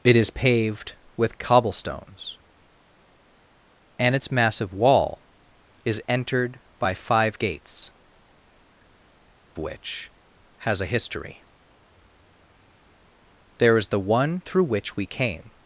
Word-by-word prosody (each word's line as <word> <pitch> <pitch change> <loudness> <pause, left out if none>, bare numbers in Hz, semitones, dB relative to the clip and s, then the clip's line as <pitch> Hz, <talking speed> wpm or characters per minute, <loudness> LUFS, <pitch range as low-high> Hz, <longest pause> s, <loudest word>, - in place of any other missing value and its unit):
It 125 -1 +8
is 115 -3 +7
paved 115 -5 +1 0.2
with 115 -1 -1
cobblestones, 120 -5 0 1.6
and 125 +1 +4
its 135 - -1
massive 115 -4 +2
wall 125 +8 +3 0.6
is 110 -2 0
entered 125 +1 -1 0.2
by 95 - 0
five 110 0 +1
gates, - - -2 1.7
which - - -9 0.5
has - - -1
a - - -2
history. - - -2 2.1
There 115 -1 +6
is 100 -3 +2
the 105 - -1
one 130 - +1
through 185 0 +2
which 105 - -3
we 100 - -4
came. - - -4
115 Hz, 100 wpm, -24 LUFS, 110-125 Hz, 2.1 s, It